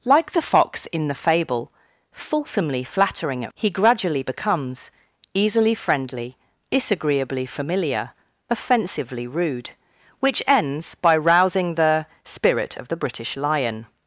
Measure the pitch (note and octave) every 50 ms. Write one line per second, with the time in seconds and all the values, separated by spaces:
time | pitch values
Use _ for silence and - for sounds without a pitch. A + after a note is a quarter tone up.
0 | _ B3 C4 D#4+ E4 - - F4 - - - D#3+ - - - - - - - E3
1 | D#3 D3 C#3 - - E3 D#3+ E3+ E3 - B2+ A#2+ D3 - _ _ _ _ _ _
2 | _ _ _ - - - - D4+ D4 - - G#3+ E3+ D3+ C3+ B2+ B2+ - - F#3+
3 | G3 F#3+ - - E3+ D3 C3 B2+ A#2+ A2 - - - G#3 E3+ F#3+ G3 A3+ A#3+ G#3
4 | - F3+ D3+ C#3 C3 - B2+ - - G#3+ F#3 D#3 C3+ B2+ B2+ - - - _ _
5 | _ _ _ _ - _ _ G3 G#3 G#3+ G3 A3+ A3 A3 A3+ - - - D#3 C3+
6 | C3+ B2+ - A#2+ A#2+ B2 - _ _ _ _ _ _ _ - C4+ - - G3 E3
7 | - D3+ C#3+ C#3 C3+ B2+ C3+ C3 B2+ B2+ - - C#3+ D3 F3 G3 F3+ D3 B2 A2
8 | A2+ B2 _ _ _ _ _ _ _ _ A#3 - - - B3+ A#3 F#3 F3+ - -
9 | C3 A#2 B2+ A#2+ A#2+ A#2+ C3 E3 F3 D#3+ C3 B2 B2 - - _ _ _ _ _
10 | _ _ _ _ - C4+ - - - - C#4+ A#3 E3 C#3 C#3 D3+ E3 - - _
11 | - E3+ D#3+ D#3 D3+ E3 E3+ F3 F#3 F#3 - F#3+ F3+ F3 E3 D#3+ D#3+ D#3 D#3 D#3
12 | D#3 _ _ _ _ - - - - G3 C3+ A#2 F#2+ - - - B2 - E3 E3+
13 | D#3 B2 - - A#2 - - C#3 C#3+ D3 D#3 D3 C3 A#2 A2 A2 A2 _ _ _
14 | _